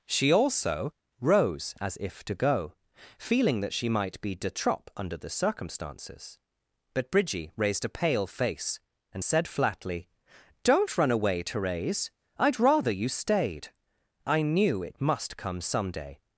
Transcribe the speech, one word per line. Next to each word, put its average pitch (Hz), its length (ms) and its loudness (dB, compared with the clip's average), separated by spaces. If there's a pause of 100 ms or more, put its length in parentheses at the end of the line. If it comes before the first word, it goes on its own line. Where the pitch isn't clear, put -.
She - 260 2
also 151 600 2 (280)
rose 127 600 2
as 98 180 -4
if - 280 -8
to 101 100 -4
go, 104 380 0 (460)
feeling 208 420 2
that 98 120 -4
she 117 160 -2
might 101 320 0
be 98 140 -2
de 92 140 -4
trop - 480 -2
under 87 200 -4
the - 120 -10
circumstances, - 1080 -6 (560)
but 131 180 -4
Bridgie 104 440 0
raised 104 300 0
a 117 40 -4
pale 123 380 0
face, - 520 -4 (340)
and 95 100 -6
said 160 280 0
flatly 92 600 -2 (540)
"Don't 370 340 4
run 143 140 4
away, 101 320 2
Therese, 95 680 -2 (260)
I'd 269 240 2
rather 262 320 4
you 101 160 -2
stayed! 127 600 -2 (560)
I 156 180 2
knew 151 400 2
it - 180 -10
must 139 360 -2
come 90 240 -4
some 101 300 -2
day. 71 300 -10 (160)